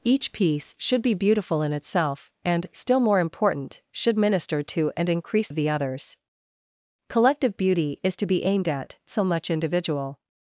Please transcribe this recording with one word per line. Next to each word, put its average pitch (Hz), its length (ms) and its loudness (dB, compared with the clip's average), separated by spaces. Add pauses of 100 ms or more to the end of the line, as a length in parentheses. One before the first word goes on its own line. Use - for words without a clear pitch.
Each 262 280 2
piece 156 480 0
should 240 240 0
be 240 100 2
beautiful 190 480 2
in 147 120 0
itself, 147 580 -2 (120)
and, 175 280 0
still - 280 0
more 214 200 4
important, 160 640 -2 (100)
should 226 260 0
minister 190 460 0
to 156 340 -2
and 175 100 0
increase 175 420 -2
of 143 80 -12
the 151 140 0
others. 139 480 -4 (920)
Collective 240 480 2
beauty 175 460 0
is 185 140 -2
to 190 100 -4
be 180 160 0
aimed 196 240 0
at; 139 300 -6 (120)
so 202 160 -2
much 170 260 -2
individual. 156 680 -2 (200)